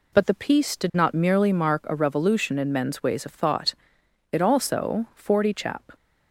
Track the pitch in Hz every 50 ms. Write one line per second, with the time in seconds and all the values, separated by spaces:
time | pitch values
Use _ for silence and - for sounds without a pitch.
0 | _ _ _ 208 190 - 196 _ - - 285 294 285 - - _ - 175 - 175
1 | 165 - - 165 170 180 190 196 208 208 190 175 160 156 151 151 - - 156 147
2 | 156 143 143 147 156 202 226 214 - - 139 139 139 139 139 135 127 131 - -
3 | - 127 - 156 - 151 - - - 156 143 - - - - _ _ _ _ _
4 | _ _ _ _ _ _ - 160 175 208 269 269 - - - - - - - 214
5 | 226 - _ - - - 208 208 208 214 208 - - - - - _ - - _
6 | _ _ _ _ _ _